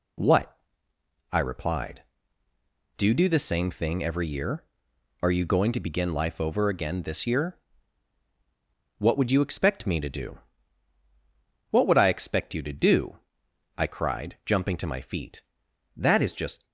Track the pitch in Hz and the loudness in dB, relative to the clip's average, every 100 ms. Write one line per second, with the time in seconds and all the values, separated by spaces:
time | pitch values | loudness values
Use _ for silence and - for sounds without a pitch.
0 | _ - 110 156 - _ _ _ _ _ | _ -2 4 4 2 _ _ _ _ _
1 | _ _ _ 87 65 62 87 80 53 - | _ _ _ -2 -2 -4 -2 -2 -6 -12
2 | _ _ _ _ _ _ _ _ _ - | _ _ _ _ _ _ _ _ _ 0
3 | 104 123 180 165 - 85 90 - 80 80 | 2 4 2 2 0 0 -2 -2 -4 -2
4 | 78 85 82 69 78 156 _ _ _ _ | -2 -2 -4 -4 -4 -6 _ _ _ _
5 | _ _ 90 90 85 92 107 98 85 82 | _ _ 0 0 2 2 2 0 -4 -2
6 | 87 76 82 - 80 95 104 90 76 92 | -2 -2 -2 -2 -2 0 -2 -2 -4 -4
7 | 80 78 120 123 170 - _ _ _ _ | -4 -4 0 0 -2 -8 _ _ _ _
8 | _ _ _ _ _ _ _ _ _ _ | _ _ _ _ _ _ _ _ _ _
9 | 104 135 123 135 139 - 196 202 - 82 | 2 2 2 2 2 2 0 0 -2 -2
10 | 71 71 58 - _ _ _ _ _ _ | -2 -6 -10 -12 _ _ _ _ _ _
11 | _ _ _ _ _ _ _ 226 240 143 | _ _ _ _ _ _ _ 2 4 6
12 | 98 - - 98 - 82 71 71 196 131 | 6 2 0 -2 -2 -6 -6 2 4 4
13 | 52 - _ _ _ _ _ - 78 - | 2 -12 _ _ _ _ _ -4 -4 0
14 | 76 58 69 - - 101 90 87 85 65 | -2 -2 -8 -12 0 0 0 -2 -2 -4
15 | - 87 62 - _ _ _ _ _ - | -6 -8 -8 -16 _ _ _ _ _ -2
16 | 139 202 127 - 80 - _ | 0 2 0 -2 -6 -6 _